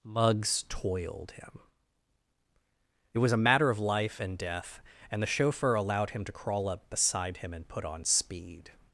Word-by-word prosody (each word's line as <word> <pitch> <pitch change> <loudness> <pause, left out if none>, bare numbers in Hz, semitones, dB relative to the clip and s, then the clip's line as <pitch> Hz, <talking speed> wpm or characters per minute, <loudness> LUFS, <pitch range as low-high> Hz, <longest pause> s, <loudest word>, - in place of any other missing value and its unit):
Muggs 110 -1 +2
toiled 90 -3 -6
him - - -19 1.5
it 115 - -1
was 120 0 +4
a - - +4
matter 125 +5 +6
of 110 - -3
life 105 +1 -1
and 95 -2 -6
death, 90 0 -7 0.3
and 105 0 -3
the - - 0
chauffeur 140 -1 +2
allowed 105 0 -1
him 105 -5 -7
to 105 - -10
crawl 100 -2 -4
up 95 -2 -7
beside 90 0 +2
him 90 - -10
and 80 -1 -13
put - - -8
on - - -9
speed. 85 -2 0
105 Hz, 170 wpm, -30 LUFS, 90-115 Hz, 1.5 s, matter